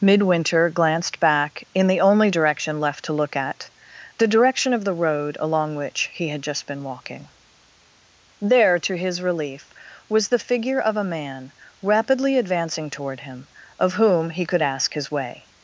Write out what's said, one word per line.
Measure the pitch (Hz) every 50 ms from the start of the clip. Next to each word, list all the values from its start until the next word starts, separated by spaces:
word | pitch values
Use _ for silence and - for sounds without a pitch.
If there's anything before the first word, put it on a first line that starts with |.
| 196
Midwinter | 196 202 202 202 185 180 165 156 - 170 165 170 170
glanced | 160 170 165 156 156 170 170 - - -
back | 175 160 151 147 147 151 _ - - _ _
in | 190 190
the | 185 185 160
only | 185 196 208 214 214 208
direction | 175 170 160 151 151 - - 160 151 151
left | 151 143 143 - -
to | - 151
look | 151 151 143 -
at | 139 135 139 - _ - - _ _ - - - - - - _
the | - 226 214
direction | 214 226 240 262 262 - - 262 247
of | 226 196
the | 202 180
road | 170 170 160 151 147 147 147 147 -
along | - 156 160 156 151 151 151
which | 147 143 - _ - - -
he | - - 175 151
had | 147 147
just | 139 151 143 - -
been | - 143 143
walking. | 139 135 127 123 _ - 131 131 143 - _ _ _ _ _ _ _ _ _ _ _ _ _ _ _ _ _ _ _ _ _ _
There, | 202 202 247 247 220 190 175 170
to | - - 190
his | 170 180 185 175 180
relief, | 180 180 175 165 151 139 135 143 - _ _ - - - - - _ _
was | 214 220 214 -
the | 247 233
figure | - - 247 233 226 254 269 269
of | - 220 208
a | 214 202 185
man, | 170 160 147 139 135 131 131 135 _ _ - - _ _ -
rapidly | 196 208 220 220 - 269 247 269 277 269 254
advancing | 220 180 185 175 165 160 - 165 156 147
toward | - 147 139 135 135 127
him, | 131 139 127 127 135 _ _ - - - -
of | - - 185 175
whom | 190 226 214 185 165 160 165
he | 151 170 175
could | - 185 170 151
ask | 139 135 131 - - -
his | 151 139 -
way. | 147 143 131 120 - - - _ _ _